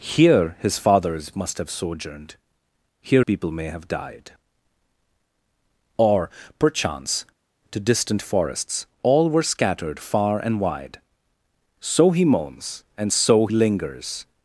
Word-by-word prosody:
Here 155 - +5
his 105 - -1
fathers 85 -7 +1
must - - -5
have - - -7
sojourned 75 -2 -9 0.7
here 130 -2 +4
people 105 -8 0
may 80 0 -7
have 80 +1 -11
died, - - -9 1.7
Or, 105 -6 +3 0.3
perchance, - - -1 0.5
to 110 - -6
distant 105 -2 0
forests - - -3 0.2
all 155 +6 +4
were 160 +1 +3
scattered - - -2
far 105 0 -1
and 110 -1 -3
wide. 70 -8 -5 0.8
So 170 +4 +4
he 175 0 +2
moans 70 - -2
and 105 -1 -3
so 110 +2 +5
lingers! 100 - -2
105 Hz, 115 wpm, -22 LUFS, 80-115 Hz, 1.7 s, Here